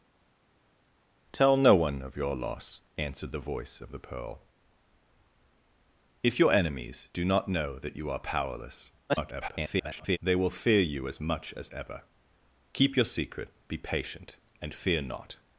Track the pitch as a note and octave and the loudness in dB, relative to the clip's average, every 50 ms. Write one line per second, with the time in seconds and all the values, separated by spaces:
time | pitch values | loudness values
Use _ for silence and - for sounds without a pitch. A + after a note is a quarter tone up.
0 | _ _ _ _ _ _ _ _ _ _ _ _ _ _ _ _ _ _ _ _ | _ _ _ _ _ _ _ _ _ _ _ _ _ _ _ _ _ _ _ _
1 | _ _ _ _ _ _ - - C3+ C3+ C3+ C3+ C3+ B2+ G#2 F2 E2 D2 C#2+ C2+ | _ _ _ _ _ _ 2 4 6 6 8 8 10 10 10 8 6 2 0 -4
2 | C2+ C2+ - D2 C#2+ C#2 C#2 B1+ A#1+ A1+ A#1 A#1 - - - - _ _ _ - | -6 -8 -4 -2 -2 -2 -2 -2 -4 -6 -6 -8 -10 -12 -12 -14 _ _ _ -6
3 | D2+ C#2+ C#2 - - C#2 C#2+ D2+ B1+ C#2+ C#2+ B1 A#1 - - - A1+ - C2+ C2 | -6 -4 -4 -6 -6 -6 -6 -6 -6 -4 -6 -6 -4 -6 -6 -6 -8 -12 -14 -14
4 | - - C2+ B1 A#1+ A1+ A1 B1 _ _ _ _ _ _ _ _ _ _ _ _ | -12 -10 -10 -8 -8 -10 -10 -14 _ _ _ _ _ _ _ _ _ _ _ _
5 | _ _ _ _ _ _ _ _ _ _ _ _ _ _ _ _ _ _ _ _ | _ _ _ _ _ _ _ _ _ _ _ _ _ _ _ _ _ _ _ _
6 | _ _ _ _ - - - - E3+ D3 D2+ G#2 F2 D#2+ C#2+ C2 A#1+ A1 B1+ - | _ _ _ _ 0 2 4 6 6 6 6 4 4 2 -2 -4 -8 -8 -10 -10
7 | - - - F2+ F2 F#2 F#2+ G2 - G2+ F#2 E2+ D2+ C#2+ C2+ C2+ C#2 C#2+ - - | -12 -8 -4 -2 2 2 2 2 2 0 -2 -2 -2 -2 -6 -6 -8 -8 -8 -6
8 | D#2 C#2+ C2+ C#2 - - - D2 C#2 C2+ B1 A1+ A1+ B1 - - - - _ _ | -6 -4 -4 -4 -6 -4 -2 -2 -2 -2 -6 -8 -8 -10 -10 -10 -12 -14 _ _
9 | _ - - D2+ C#2+ - - C2+ - - - - D#2 - - F#2+ - D2+ - - | _ -4 -2 -2 -2 -6 -8 -8 -8 -8 -6 -6 -6 -2 -2 -4 -4 -4 -12 -8
10 | - - F#2 E2+ - F#2 F2+ F#2 F#2 F2 - - - A#2+ A2 G2+ F#2 D#2 C#2+ C2+ | -2 -2 -2 0 2 2 2 4 2 0 0 0 2 4 6 6 4 2 -2 -4
11 | C2 C2+ C#2 - D2+ D#2+ D#2+ D#2 - - - - C#2 - - - - - - - | -4 -6 -6 -4 -2 -2 -2 -4 -4 -12 -12 -10 -12 -10 -10 -10 -10 -10 -12 -14
12 | - _ _ _ _ _ _ _ _ _ _ _ _ _ - - C3+ C3+ - C3 | -14 _ _ _ _ _ _ _ _ _ _ _ _ _ 2 2 2 4 4 2
13 | A2+ - - - C#2+ - - - A1+ - _ _ _ _ E2 C#2+ - - - D2+ | 2 2 2 0 -2 -4 -6 -10 -10 -10 _ _ _ _ -8 -8 -4 -4 -4 -4
14 | C#2+ - - - - - - _ _ _ _ _ E2 D2+ - - - F#2+ E2+ D#2 | -4 -6 -10 -12 -14 -18 -20 _ _ _ _ _ -10 -10 -10 -4 0 2 2 2
15 | C#2 B1+ A1+ - - - - - _ _ _ | 0 -4 -8 -10 -10 -14 -18 -18 _ _ _